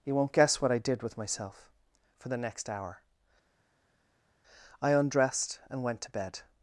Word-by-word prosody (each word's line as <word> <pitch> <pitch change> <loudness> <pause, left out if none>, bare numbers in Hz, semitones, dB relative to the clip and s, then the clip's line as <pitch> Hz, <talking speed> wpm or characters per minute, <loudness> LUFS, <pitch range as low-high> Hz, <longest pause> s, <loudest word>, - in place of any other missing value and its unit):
"You 140 -1 -2
won't 140 0 +2
guess 150 -2 +7
what 135 -2 +3
I 120 - +3
did 125 +1 -2
with 115 -1 -7
myself 105 -2 -6 0.5
for - - -13
the 130 - -2
next 115 -2 -6
hour. 100 -4 -8 1.8
I 145 - +3
undressed 140 -2 +3
and 130 -1 -6
went 120 -2 -3
to - - -8
bed. 95 -4 -7
125 Hz, 165 wpm, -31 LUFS, 110-140 Hz, 1.8 s, guess